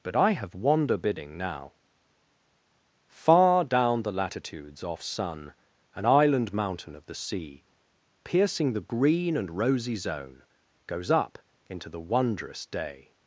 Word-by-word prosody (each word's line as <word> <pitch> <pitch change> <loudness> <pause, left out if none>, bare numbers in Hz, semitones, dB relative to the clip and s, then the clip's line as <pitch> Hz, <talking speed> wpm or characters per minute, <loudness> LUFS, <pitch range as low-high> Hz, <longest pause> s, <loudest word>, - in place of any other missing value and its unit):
But - - -7
I 205 - +6
have 100 - -5
wander 145 +9 +2
bidding 75 -7 -4
now. 85 -7 -7 1.4
Far 180 +2 +6
down 125 -3 +2
the 105 -1 -4
latitudes 80 -6 -7
off - - -7
sun, 75 -3 -6 0.4
An - - -6
island 135 -7 +5
mountain 95 -7 -4
of 75 - -20
the - - -12
sea, 75 -7 -7 0.6
Piercing 175 -7 +2
the 105 - -3
green 155 - +1
and 95 - -3
rosy 120 +6 -1
zone, 70 -8 -7 0.4
Goes 90 +1 -7
up - - +2 0.3
into - - -10
the 85 - -10
wondrous 115 +3 -2
day. 70 -1 -8
105 Hz, 135 wpm, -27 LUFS, 80-140 Hz, 1.4 s, I